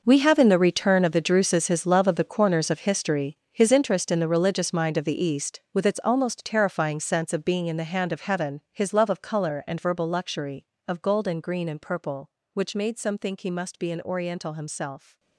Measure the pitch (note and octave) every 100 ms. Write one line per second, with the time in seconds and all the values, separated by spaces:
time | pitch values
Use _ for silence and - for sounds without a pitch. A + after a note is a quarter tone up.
0 | - C4+ D4 D4+ A#3+ F3+ F3+ - G3+ F#3+
1 | F3 E3 D#3 F#3 G3 E3+ - E3+ F3 F3+
2 | G3 E3+ E3 - G#3 E3 D#3 D#3+ - G3
3 | - D3 C#3 - _ - A3 C4+ C#4 F#3
4 | - E3+ E3 E3+ F#3+ F#3+ F3 E3+ D#3+ D#3
5 | D#3 - F3 C#3+ - - _ G3 G3+ -
6 | - C4 B3+ - - A3 G3 - D#3 D3+
7 | - E3+ D#3+ D#3+ D#3 F3+ E3+ D#3+ D#3+ F#3
8 | F3+ E3 - F#3+ D3 C#3+ _ - G3 G#3
9 | G#3+ F#3 - G#3+ F3 D3 - E3 F3+ F3
10 | E3 F3 - - C#3+ C#3 _ _ - F3
11 | G3 G#3 G3+ E3 E3+ F3+ E3+ D3+ - F3
12 | - C#3 C#3 _ _ - F#3 G3+ G#3+ A3+
13 | G#3+ G3+ G3 F#3+ F#3 F3 F#3 - E3+ E3+
14 | - F3+ F3 F3 E3 D#3 D3+ - D3 C3+
15 | _ _ _